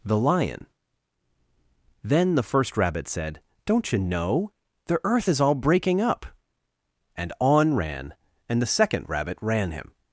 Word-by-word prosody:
The 105 Hz, +1 st, +1 dB
lion 145 Hz, +8 st, 0 dB, 1.4 s
Then 175 Hz, +4 st, +3 dB
the 130 Hz, -, +3 dB
first 135 Hz, +4 st, 0 dB
Rabbit 90 Hz, -7 st, -1 dB
said: 80 Hz, 0 st, -6 dB, 0.3 s
"Don't 225 Hz, +2 st, +1 dB
you -, -, +1 dB
know? 95 Hz, -, -1 dB, 0.4 s
The 170 Hz, -1 st, +1 dB
earth 225 Hz, -1 st, +1 dB
is 155 Hz, -6 st, +2 dB
all 140 Hz, +1 st, +5 dB
breaking 180 Hz, +8 st, +2 dB
up!" 240 Hz, +2 st, -1 dB, 0.9 s
And 85 Hz, 0 st, -6 dB
on 150 Hz, +3 st, +5 dB
ran, 70 Hz, -, -5 dB, 0.3 s
and 120 Hz, 0 st, +1 dB
the 120 Hz, -, 0 dB
second 215 Hz, -, +1 dB
Rabbit 80 Hz, +3 st, -4 dB
ran 110 Hz, -4 st, -1 dB
him. 80 Hz, -, -11 dB
130 Hz, 150 wpm, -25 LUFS, -, 1.4 s, all